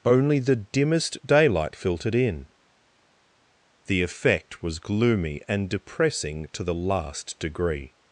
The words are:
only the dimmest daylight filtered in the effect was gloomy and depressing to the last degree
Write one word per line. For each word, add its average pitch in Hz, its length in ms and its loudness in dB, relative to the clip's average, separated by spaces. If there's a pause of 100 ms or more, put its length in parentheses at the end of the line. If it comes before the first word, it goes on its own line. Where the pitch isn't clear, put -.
only 135 360 4
the 131 160 4
dimmest 143 720 0
daylight 123 480 4
filtered 95 400 -2
in 95 320 0 (1400)
the 90 160 2
effect - 580 -2
was 82 160 -6
gloomy 101 720 -2
and 101 200 -2
depressing 87 840 -4
to - 120 -10
the 85 120 -2
last 87 640 -6
degree 80 560 -4 (180)